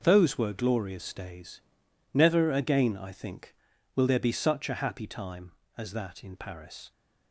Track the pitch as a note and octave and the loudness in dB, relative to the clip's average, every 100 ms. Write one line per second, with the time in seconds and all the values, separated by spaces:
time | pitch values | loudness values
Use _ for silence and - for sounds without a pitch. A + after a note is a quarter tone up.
0 | - G#3 D#3+ - G#2+ G2 B2 A#2+ G2 F#2 | 8 6 6 2 -2 0 2 2 0 -8
1 | - - F2+ F2+ F2+ - _ _ _ _ | -10 -10 -10 -12 -16 -20 _ _ _ _
2 | _ C3+ E3 E3 D#3+ C#3 C#3 C#3 B2 G2 | _ 4 4 6 2 0 2 2 2 0
3 | F#2+ F#2+ G#2 - - _ _ _ _ - | -8 -8 -10 -10 -16 _ _ _ _ 0
4 | B2+ B2+ A#2+ - - D3 - A#2+ C3+ - | 2 4 2 2 0 0 -4 -4 -4 -6
5 | G#2+ - F#2+ F2+ F2+ _ _ - G#2 G#2+ | -10 -8 -8 -8 -14 _ _ -12 -8 -6
6 | F#2+ - G2 F#2 - E2+ D2+ - - _ | -8 -12 -14 -12 -10 -12 -14 -18 -20 _
7 | _ _ _ | _ _ _